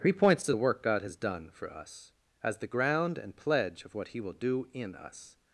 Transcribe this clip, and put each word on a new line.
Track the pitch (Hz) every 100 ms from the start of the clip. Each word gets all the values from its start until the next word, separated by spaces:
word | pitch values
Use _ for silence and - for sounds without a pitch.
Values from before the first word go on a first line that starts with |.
He | 175
points | 185 202 170
to | -
the | 110
work | 127 -
God | 113 104
has | 101 82
done | 107 90 80
for | - 80
us, | 80 78 - - _ _ _
as | 113 104
the |
ground | 110 123 135 156 175 175
and | 104
pledge | - 147 147 95 85
of | -
what | 107 92
He | 120
will | 98
do | 82 123 127 127
in | 127 107
us. | 87 73 - - _ _